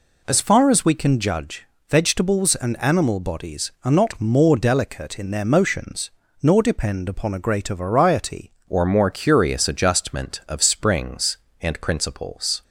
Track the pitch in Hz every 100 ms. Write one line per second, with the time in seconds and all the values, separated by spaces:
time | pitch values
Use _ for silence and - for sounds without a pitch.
0 | _ _ - 131 - 214 277 247 165 -
1 | 139 127 101 82 73 - _ _ _ 147
2 | 170 - 185 196 190 - 120 117 127 180
3 | 139 101 90 82 85 73 - _ 123 156
4 | 226 - 110 127 160 131 120 135 113 -
5 | 78 - 98 104 104 156 196 - - -
6 | - _ _ _ 139 202 220 - 107 95
7 | 90 95 110 95 113 104 - 92 90 120
8 | 180 143 - - - _ _ 90 87 104
9 | 95 - 147 147 80 64 - 73 92 90
10 | - 71 67 - - 76 - - 110 85
11 | 64 65 - - _ _ 82 78 - 80
12 | - - 50 - - - _